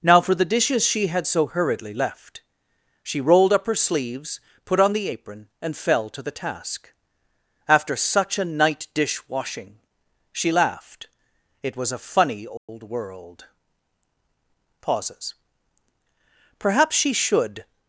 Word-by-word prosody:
Now 175 +1 +9
for 185 +2 +1
the 185 +1 +2
dishes 235 +3 +2
she 210 -4 +2
had 180 0 -2
so 160 -4 +2
hurriedly 140 -11 -3
left. 135 +3 -6 0.6
She 145 - -4
rolled 180 +7 +6
up 195 -1 +3
her 225 -1 -1
sleeves, 140 -4 -2 0.2
put 185 0 0
on 200 +1 +5
the 210 -2 -2
apron, 105 -2 -10
and 160 -2 -6
fell 110 -1 0
to - - -11
the - - -6
task. - - -8 0.7
After 155 0 +4
such 195 0 +1
a 195 - 0
night 155 -1 +1
dish 150 -2 -2
washing! 105 -6 -7 0.5
She 170 - -1
laughed. 175 +1 -1 0.6
It 135 -2 -6
was 125 0 -2
a 125 - -7
funny 145 - 0
old 115 0 -15
world. 95 -6 -10 1.4
Pauses. - - -4 1.2
Perhaps 300 +11 +3
she 285 -3 +3
should 440 - +1
165 Hz, 140 wpm, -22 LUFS, 125-195 Hz, 1.4 s, Now